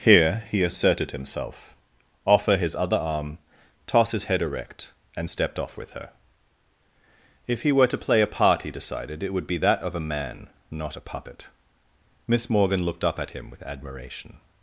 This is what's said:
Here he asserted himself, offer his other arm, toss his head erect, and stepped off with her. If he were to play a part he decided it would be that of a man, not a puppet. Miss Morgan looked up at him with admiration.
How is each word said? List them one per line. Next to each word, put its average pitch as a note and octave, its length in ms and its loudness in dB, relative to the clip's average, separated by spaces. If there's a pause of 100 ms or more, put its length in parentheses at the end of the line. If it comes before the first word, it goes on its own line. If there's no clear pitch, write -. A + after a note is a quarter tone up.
Here G2 460 6
he G2 140 0
asserted E2+ 480 2
himself, - 640 -10 (500)
offer G2+ 320 4
his F2 160 -2
other F#2 240 0
arm, D#2 400 -4 (480)
toss A#2 280 2
his G#2+ 100 -2
head F#2 180 0
erect, C#2 520 -6 (220)
and E2+ 140 -4
stepped - 320 -4
off C#2 200 -6
with G#1+ 140 -12
her. - 180 -12 (1400)
If A#2+ 140 -2
he D3 100 2
were C3+ 140 6
to A#2+ 100 -2
play A2+ 240 2
a G#2+ 60 6
part F#2+ 380 4
he D#2 60 -4
decided C#2 520 -6
it G2 100 -4
would F#2 140 -2
be F2 100 -2
that F#2 240 2
of E2+ 140 -4
a F2 60 -4
man, C#2+ 480 -6 (220)
not D#2 280 -8
a D2 40 -14
puppet. - 460 -14 (840)
Miss A#2 220 0
Morgan F#2+ 320 2
looked F2 220 -2
up E2 160 0
at D2 120 -6
him A#1 200 -12
with B1 100 -18
admiration. C2+ 760 -12 (240)